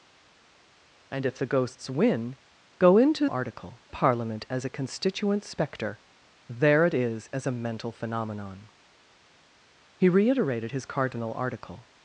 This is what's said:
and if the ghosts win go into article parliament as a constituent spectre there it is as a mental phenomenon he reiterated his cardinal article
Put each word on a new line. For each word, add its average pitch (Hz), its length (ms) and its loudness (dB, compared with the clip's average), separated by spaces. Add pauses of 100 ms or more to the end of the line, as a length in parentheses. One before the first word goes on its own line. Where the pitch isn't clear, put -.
(1120)
and 131 140 -6
if 123 140 -2
the 135 80 -2
ghosts 127 420 -2
win 135 480 0 (420)
go 185 180 8
into 285 320 4
article 123 580 -8
parliament 117 600 0
as 127 160 -4
a 131 60 -4
constituent 202 760 -4
spectre - 560 -6 (500)
there 147 360 4
it 160 80 0
is 117 360 -2
as 135 160 -6
a 135 40 0
mental 117 420 -6
phenomenon 107 800 -8 (1300)
he 185 100 6
reiterated 175 640 2
his 135 160 -6
cardinal 117 480 -4
article 120 540 -8 (160)